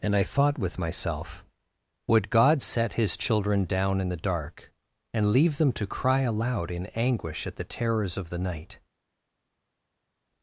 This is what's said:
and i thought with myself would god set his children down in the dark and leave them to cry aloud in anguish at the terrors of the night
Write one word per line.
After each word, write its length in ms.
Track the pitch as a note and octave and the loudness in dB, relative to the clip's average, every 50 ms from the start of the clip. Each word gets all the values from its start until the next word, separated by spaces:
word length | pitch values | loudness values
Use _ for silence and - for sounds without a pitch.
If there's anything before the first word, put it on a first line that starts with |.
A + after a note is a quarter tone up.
and 140 | - G#2 G2+ | 0 2 2
i 80 | G2+ G2 | 2 0
thought 340 | - - C#3 C#3 D3 C#3+ | 2 2 2 2 2 2
with 220 | C#3+ G2+ E2+ - | 0 -2 -2 -2
myself 640 | - F2 E2 E2 - - F2 D#2 D2 - - - - - _ _ _ _ _ _ _ _ _ _ _ _ | -2 -4 -2 0 0 0 0 -2 -4 -6 -10 -12 -16 -18 _ _ _ _ _ _ _ _ _ _ _ _
would 220 | - A#2 A2 G2+ G2+ | 2 2 2 2 2
god 320 | - A2+ A#2+ C#3+ D#3+ C#3 | 2 4 4 4 4 2
set 320 | - - - A#2+ A2+ A2+ - | 2 2 2 0 0 0 0
his 240 | - A2+ G2 - | 0 0 0 0
children 480 | - - - A2+ G#2+ G2 G#2 G#2 G2 F#2+ | -2 0 0 0 2 2 2 2 2 2
down 340 | E2+ F#2+ F#2 G2 G2 F#2+ F#2+ | 0 0 0 0 0 0 0
in 80 | F#2 | 0
the 100 | F2+ F2+ | -2 -4
dark 540 | E2 - G2 F2+ E2 D2+ E2 - - - - _ _ _ _ _ _ _ _ - | -2 -2 -2 -2 -2 -4 -8 -12 -16 -20 -20 _ _ _ _ _ _ _ _ -2
and 180 | A2+ G#2 G#2 | 2 2 4
leave 260 | G#2 C3 D#3+ E3+ D3 | 4 4 4 2 2
them 140 | - D#3+ C#3 - | 2 2 2 2
to 120 | - G#2 | 0 -4
cry 360 | - - - - C3 C3 C3+ | -4 -4 -2 0 0 2 2
aloud 500 | C3+ B2 A2 G#2+ A2+ B2 B2+ G2+ E2+ E2 | 0 0 0 -2 -2 -2 -2 -2 -2 -2
in 160 | F2 E2+ F#2 - - | -4 -6 -6 -6 -4
anguish 500 | A2 A#2+ B2+ B2+ G#2 - D#2+ - - - | -2 0 0 0 0 -2 -6 -8 -6 -8
at 120 | F#2 - | -8 -6
the 80 | - F2+ | -8 -8
terrors 500 | _ - - A#2 A#2 A#2 A2 G#2 F#2 - | _ -4 -4 0 0 0 0 0 -2 -4
of 140 | G2+ F2+ E2 | -6 -6 -4
the 100 | F2+ F2 | -4 -2
night 400 | F2+ F#2 E2+ D2+ D#2+ - - - _ _ _ _ _ _ _ _ _ _ _ _ _ _ _ _ _ _ _ _ _ _ _ _ _ _ _ _ _ _ _ _ | -2 -2 -4 -6 -10 -14 -18 -20 _ _ _ _ _ _ _ _ _ _ _ _ _ _ _ _ _ _ _ _ _ _ _ _ _ _ _ _ _ _ _ _